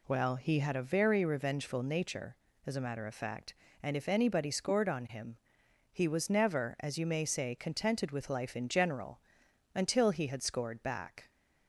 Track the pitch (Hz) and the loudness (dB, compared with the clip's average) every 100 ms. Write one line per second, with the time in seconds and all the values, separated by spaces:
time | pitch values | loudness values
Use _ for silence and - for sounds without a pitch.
0 | - 135 127 127 160 151 147 131 127 190 | -2 0 2 0 2 2 2 -2 0 4
1 | 214 208 170 147 139 143 - 127 131 147 | 4 4 2 0 0 -2 -2 -2 0 -2
2 | - 104 101 - _ _ - 135 127 117 | -2 -6 -8 -14 _ _ -6 -4 -4 -4
3 | 107 - 110 107 - - - _ 143 143 | -6 -6 -6 -6 -12 -20 -20 _ -4 -2
4 | - 208 240 180 147 - - 247 196 135 | 0 4 4 2 0 -4 2 2 2 -2
5 | 120 113 117 117 _ _ _ _ _ - | -6 -8 -10 -14 _ _ _ _ _ -2
6 | 170 165 - 202 220 151 120 - 151 143 | 0 2 2 4 4 2 -2 -4 -6 -2
7 | 165 160 151 - 127 120 170 - 220 226 | 0 0 0 -2 -2 -4 -6 -2 0 0
8 | 160 139 - 131 127 120 123 180 180 131 | -2 -4 -2 -4 -2 -4 0 2 2 0
9 | 76 - _ _ _ _ _ 190 190 254 | -8 -14 _ _ _ _ _ -2 2 6
10 | 220 160 143 131 - - 117 117 135 117 | 6 4 -2 -2 -2 -2 -4 -4 -4 -4
11 | 87 - - _ _ _ | -8 -14 -20 _ _ _